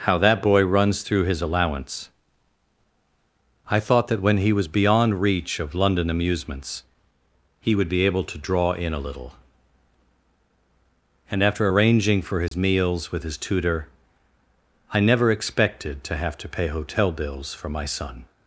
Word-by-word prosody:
How 100 -4 +4
that 105 +5 +5
boy 100 -2 +5
runs 100 +1 +2
through 100 -3 +1
his 85 -2 -1
allowance! 80 -5 -2 1.6
I 105 - +3
thought 120 +2 +3
that 115 -4 -1
when 105 +1 +3
he 100 +3 +2
was 100 -4 0
beyond 105 +3 +3
reach 95 -4 0
of 80 0 -7
London 90 -3 +1
amusements, 85 -5 -4 0.7
he 110 - +1
would 100 -3 +1
be 90 +2 +2
able 95 -1 0
to 80 - -10
draw 90 +3 0
in 85 -3 -4
a 70 - -7
little; 60 0 -11 1.9
and, 100 -1 0
after 105 0 +2
arranging 105 0 +4
for 85 0 -4
his 85 0 -4
meals 90 -3 0
with 85 -1 -6
his 80 -3 -7
tutor, 85 -4 -2 1.0
I 105 - +2
never 120 +2 +5
expected 105 -9 -2
to - - -5
have - - -5
to - - -11
pay 85 -2 -3
hotel 80 +6 -1
bills 75 -3 -7
for - - -10
my 75 0 -6
son." 60 -3 -7
95 Hz, 155 wpm, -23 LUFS, 80-105 Hz, 1.9 s, that